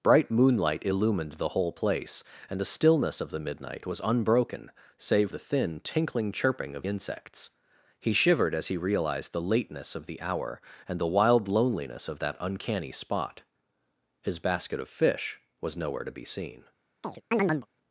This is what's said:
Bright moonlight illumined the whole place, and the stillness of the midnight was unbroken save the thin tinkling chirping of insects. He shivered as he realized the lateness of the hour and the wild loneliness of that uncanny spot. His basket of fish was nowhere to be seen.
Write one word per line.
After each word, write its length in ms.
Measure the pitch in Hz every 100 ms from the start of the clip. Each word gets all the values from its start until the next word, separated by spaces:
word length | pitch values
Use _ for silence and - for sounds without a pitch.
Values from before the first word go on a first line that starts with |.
Bright 280 | 104 135 151
moonlight 520 | 113 131 120 80 78
illumined 500 | 98 95 110 98 78
the 160 | 76 80
whole 220 | 98 87
place, 520 | - 107 80 78 - - - -
and 100 | 95
the 60 |
stillness 560 | 98 - 156 160 87 -
of 80 | 80
the 100 | 80
midnight 460 | 76 73 65 -
was 160 | - 87
unbroken 680 | 98 120 110 120 120 - 55 _ - _
save 340 | - 104 104
the 100 | 76
thin 420 | - 139 92 78
tinkling 520 | - 160 160 120 107
chirping 420 | - 131 131 69
of 120 | 69 95
insects. 600 | 202 - - - - - _ _ _ _ _
He 140 | 120
shivered 420 | 104 170 151 87
as 120 | 80 -
he 100 | 92
realized 560 | 90 98 78 69 -
the 80 | 85
lateness 540 | 87 113 - 73 67
of 100 | 82
the 160 | - 80
hour 400 | 87 87 58 60 - - -
and 120 | 90
the 80 | 85
wild 420 | 95 110 120 98
loneliness 600 | 101 127 95 67 58 -
of 100 | 73
that 180 | 73 -
uncanny 540 | 92 95 - 101 69
spot. 480 | - - 101 67 - _ _ _ _ _ _ _ _
His 180 | - 85
basket 420 | 95 90 - 69
of 80 | 64
fish 520 | - 160 - - - _ _
was 160 | 82 80
nowhere 260 | 78 65
to 60 | 65
be 140 | 67
seen. 420 | 60 - 80 57 - _ _ _ - - _ 226 196 156 104 _ _